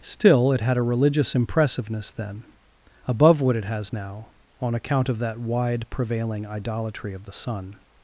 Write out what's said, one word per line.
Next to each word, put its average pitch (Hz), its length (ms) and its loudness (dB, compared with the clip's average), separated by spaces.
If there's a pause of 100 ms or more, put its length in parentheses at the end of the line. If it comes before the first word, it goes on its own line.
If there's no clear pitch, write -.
Still 135 500 6
it 123 100 0
had 123 160 2
a 123 40 0
religious 131 540 2
impressiveness 113 760 0
then, 104 320 -10 (640)
above 143 360 6
what 127 140 2
it 104 100 -4
has 107 260 -4
now, 104 360 -10 (340)
on 120 120 -2
account 127 340 0
of 117 100 -2
that 113 200 -4
wide 120 520 -2
prevailing 113 560 -4
idolatry 107 680 -6
of 95 120 -14
the 101 60 -14
Sun. 101 440 -8 (280)